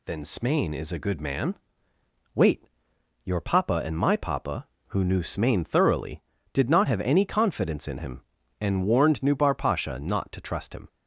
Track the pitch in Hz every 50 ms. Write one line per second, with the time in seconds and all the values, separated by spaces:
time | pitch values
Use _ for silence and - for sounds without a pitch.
0 | _ - 85 78 73 - - - - 127 151 156 104 78 76 71 78 - 87 76
1 | - 196 196 - 76 71 69 73 107 170 202 _ _ _ _ _ _ _ _ _
2 | _ _ _ _ _ _ _ 107 180 208 - _ _ _ _ _ _ _ _ _
3 | _ _ _ _ _ 92 92 85 - - - 185 180 - 90 82 - 80 80 80
4 | 101 151 208 208 - - 76 67 _ 73 73 113 - _ _ _ _ _ - 98
5 | 95 90 95 92 82 - - 95 107 131 120 92 80 - - 165 190 143 87 67
6 | 50 50 - - _ _ _ _ _ _ _ 139 127 117 156 180 208 151 117 92
7 | - 113 147 185 202 - - 208 226 202 - - 101 78 78 71 - - 67 62
8 | 76 67 62 58 _ _ _ _ _ _ _ _ 107 101 98 95 92 101 113 127
9 | 143 156 151 - 135 139 143 135 147 143 131 - - 131 95 - - - 65 65
10 | 71 85 104 98 - - - - - - 87 76 - - - - - - _ _
11 | _